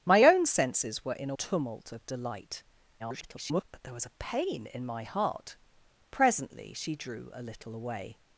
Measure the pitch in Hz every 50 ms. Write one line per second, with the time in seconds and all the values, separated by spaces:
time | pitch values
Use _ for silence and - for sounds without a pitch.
0 | _ 175 185 214 240 302 370 381 349 - - - 139 127 - - - 113 107 -
1 | - 131 123 - 139 139 139 - - - 202 170 139 120 110 - - - 113 117
2 | - - 135 123 123 120 110 98 - _ - - - _ _ _ _ _ _ _
3 | 113 117 127 - - - - - - - 147 185 - - - - - 131 123 117
4 | - - _ _ - - - 247 349 392 - 123 107 - - 120 127 123 117 113
5 | 110 - - 196 214 175 - - - - - _ - _ _ - - _ _ _
6 | _ _ - - 269 254 - - 139 - - 117 104 104 - - - 165 156 147
7 | - 127 117 120 123 123 - 123 123 117 113 - - 117 110 113 117 120 117 101
8 | 95 107 - _ _ _ _